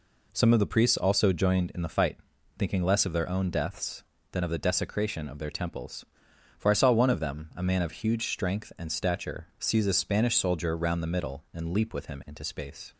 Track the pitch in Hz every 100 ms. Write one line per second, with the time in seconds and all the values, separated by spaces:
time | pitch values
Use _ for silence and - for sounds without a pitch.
0 | _ _ _ - 117 117 104 - 120 -
1 | 95 101 101 90 92 92 90 - 85 -
2 | 90 - _ _ _ - 95 95 87 101
3 | 90 82 80 92 92 80 78 - - -
4 | _ _ _ 92 87 80 90 - 92 -
5 | 107 - 76 73 76 - 87 - 62 -
6 | - _ _ _ _ _ 104 107 131 113
7 | 127 95 76 73 78 - 92 92 82 -
8 | 110 113 - - 92 101 - - 82 -
9 | 92 87 - - 82 _ - 110 101 92
10 | - 101 117 - 92 87 82 82 85 85
11 | 82 90 69 69 _ 82 82 92 110 71
12 | - 71 71 73 73 - 69 - -